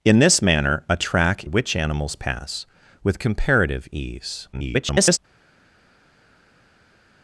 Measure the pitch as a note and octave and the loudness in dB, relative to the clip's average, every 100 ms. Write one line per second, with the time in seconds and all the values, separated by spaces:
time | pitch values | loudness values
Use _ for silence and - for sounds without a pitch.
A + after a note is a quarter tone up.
0 | A2 A2 D#3+ - G2 D#2 C#2 D2+ - F2 | 6 6 6 4 2 2 2 -2 -2 -4
1 | - F#2 E2+ G2+ - G2 - F2+ D#2 D2 | 0 0 0 -2 -4 -4 -2 -4 -2 -4
2 | C#2+ - - B1 C#2 - - _ _ _ | -6 -8 -8 -8 -10 -14 -14 _ _ _
3 | G2+ F#2 A#2 G#2 - C3 D#2+ C2 - D2+ | -4 -2 -2 0 2 2 0 -4 -8 -10
4 | C2 A#1+ - - - B1+ C2+ B2+ - C#2+ | -10 -10 -12 -14 -12 -8 -4 -4 0 2
5 | - - _ _ _ _ _ _ _ _ | 2 0 _ _ _ _ _ _ _ _
6 | _ _ _ _ _ _ _ _ _ _ | _ _ _ _ _ _ _ _ _ _
7 | _ _ | _ _